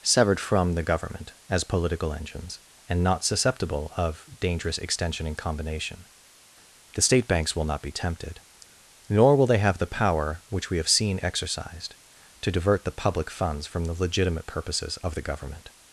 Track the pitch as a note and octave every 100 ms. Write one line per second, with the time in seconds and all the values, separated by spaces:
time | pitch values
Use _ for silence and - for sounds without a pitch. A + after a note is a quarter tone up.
0 | - - G#2 F#2+ - G2+ F2+ E2+ D#2+ D#2+
1 | E2+ - - - - F#2 - F#2 E2+ E2
2 | D#2+ D2+ D2+ E2 E2+ - - - - F2
3 | F2+ F2 - - B2+ - F2+ D2 D#2 -
4 | E2+ D#2 - - F#2 E2+ E2+ - - -
5 | E2+ D#2+ D#2+ D2+ E2+ D#2 D#2 D#2 - F2+
6 | - - - - - - - - - -
7 | - B2+ A#2 E2+ D#2 - D#2 D2 D2 -
8 | F2 E2 - - - - - - - -
9 | - G#2 B2+ C#3+ B2+ A2+ G#2 F#2 G2 -
10 | G#2 D#2+ D2+ D#2 - F#2+ - F2 D#2 -
11 | G#2+ F#2 F2+ - - - - E2+ - -
12 | - - - - - F2+ F2+ G2+ - -
13 | G#2 F2+ D#2 - F2 D2 D2 F2 E2 E2+
14 | F2+ G2 F2+ E2 - - - - - -
15 | F2 D2 - C#2+ C#2 D#2 - - -